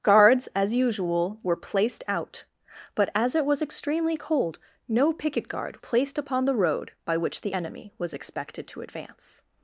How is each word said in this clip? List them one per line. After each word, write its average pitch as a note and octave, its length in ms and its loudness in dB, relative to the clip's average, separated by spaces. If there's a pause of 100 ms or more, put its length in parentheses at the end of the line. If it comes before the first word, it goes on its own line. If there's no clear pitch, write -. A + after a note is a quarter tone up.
Guards, G#3+ 520 6
as G3+ 180 0
usual, G3+ 680 0
were F3 120 2
placed G3+ 520 -2
out; - 380 -6 (500)
but G#3 180 2
as A#3+ 220 2
it D#4 100 2
was C#4+ 160 2
extremely D#4+ 560 -2
cold, A#3+ 400 0 (300)
no B3+ 260 2
picket D4+ 340 -4
guard - 300 -6
placed C4+ 400 -2
upon C4 280 -2
the C4 100 0
road E3 380 0 (120)
by E3 120 0
which E3+ 240 -2
the F#3+ 160 -4
enemy F#3 440 -8
was F3 140 -6
expected - 560 -10
to - 140 -12
advance. - 600 -12 (200)